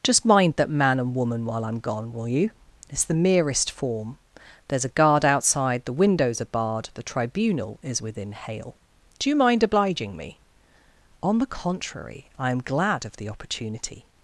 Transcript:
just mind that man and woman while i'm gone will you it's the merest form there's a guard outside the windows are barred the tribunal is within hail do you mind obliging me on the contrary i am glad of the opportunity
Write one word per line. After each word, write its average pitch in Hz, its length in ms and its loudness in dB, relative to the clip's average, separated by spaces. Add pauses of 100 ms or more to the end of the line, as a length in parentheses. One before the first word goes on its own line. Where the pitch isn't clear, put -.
just - 220 2
mind 196 320 6
that 147 120 2
man 135 300 2
and 127 160 -2
woman 117 300 -2
while 113 180 -4
i'm 113 160 -4
gone 113 320 -6
will 117 160 -8
you 147 220 2 (400)
it's - 160 -2
the - 80 -2
merest 165 580 2
form 113 460 -6 (540)
there's 131 140 0
a 131 40 -4
guard 151 360 4
outside 135 580 2
the - 80 -6
windows 151 480 2
are 117 60 -4
barred 113 480 -2
the - 100 -12
tribunal 127 800 -2
is 131 180 -6
within 107 320 -8
hail 110 440 -12 (420)
do - 100 -2
you 294 80 2
mind 240 280 6
obliging 196 520 0
me 78 220 -12 (880)
on 214 160 2
the 262 80 0
contrary - 800 -8 (100)
i 127 140 -2
am 127 100 0
glad 156 420 -2
of 107 120 -12
the 104 120 -10
opportunity - 800 -10 (180)